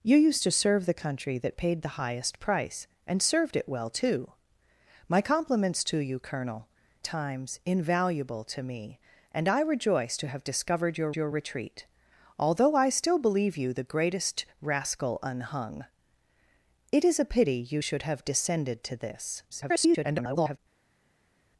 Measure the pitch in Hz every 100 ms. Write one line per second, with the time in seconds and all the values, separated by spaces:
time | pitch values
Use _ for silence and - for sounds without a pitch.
0 | 220 294 311 294 185 - 208 202 175 165
1 | 156 135 - 127 127 - 170 170 151 -
2 | 123 120 - - - 185 - - - _
3 | - 185 - 320 330 - - 127 113 -
4 | 254 147 - _ _ _ _ _ _ -
5 | _ 180 202 311 311 240 190 165 - 160
6 | 139 131 - 135 123 110 - _ _ _
7 | - 165 143 131 131 - - 185 160 175
8 | 180 160 131 113 110 - 127 123 107 123
9 | _ _ _ 156 165 240 311 277 220 160
10 | 117 - 143 135 - 131 - 175 170 165
11 | 156 151 151 151 - 135 107 - - _
12 | _ _ - - 151 170 269 302 269 -
13 | 330 349 233 196 202 156 127 127 123 156
14 | 170 185 - - - _ 147 143 139 -
15 | 131 113 135 127 120 143 110 73 - _
16 | _ _ _ _ _ _ _ _ _ 294
17 | 349 311 269 240 180 127 120 151 - 143
18 | 151 139 - 135 - 170 131 117 - 123
19 | 113 - - - _ - 139 - 330 339
20 | 147 151 120 147 151 139 _ _ _ _
21 | _ _ _ _ _